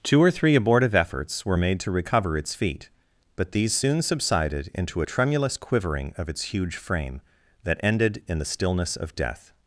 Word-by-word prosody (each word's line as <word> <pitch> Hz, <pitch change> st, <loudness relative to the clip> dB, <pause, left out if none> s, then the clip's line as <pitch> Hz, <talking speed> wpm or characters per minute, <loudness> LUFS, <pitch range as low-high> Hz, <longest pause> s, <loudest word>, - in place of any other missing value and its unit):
Two 145 Hz, +2 st, +6 dB
or 180 Hz, +2 st, +8 dB
three 160 Hz, -4 st, +4 dB
abortive 120 Hz, -1 st, +5 dB
efforts 85 Hz, -1 st, 0 dB
were 95 Hz, -2 st, +1 dB
made 90 Hz, +1 st, +1 dB
to 100 Hz, -, -4 dB
recover 90 Hz, -2 st, 0 dB
its 75 Hz, 0 st, -4 dB
feet, -, -, -4 dB, 0.5 s
but -, -, -4 dB
these 110 Hz, +1 st, +1 dB
soon 135 Hz, +7 st, +2 dB
subsided 80 Hz, -, 0 dB
into 90 Hz, -2 st, -3 dB
a -, -, +1 dB
tremulous 135 Hz, -, +1 dB
quivering 75 Hz, -, -3 dB
of -, -, -6 dB
its -, -, -4 dB
huge 90 Hz, -4 st, -4 dB
frame, 70 Hz, -8 st, -5 dB, 0.4 s
that 80 Hz, -1 st, -1 dB
ended 110 Hz, +1 st, +2 dB
in 85 Hz, -3 st, -3 dB
the 75 Hz, -, -4 dB
stillness 90 Hz, +1 st, -1 dB
of 80 Hz, -1 st, -9 dB
death. -, -, -6 dB
95 Hz, 185 wpm, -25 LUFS, 85-125 Hz, 0.5 s, or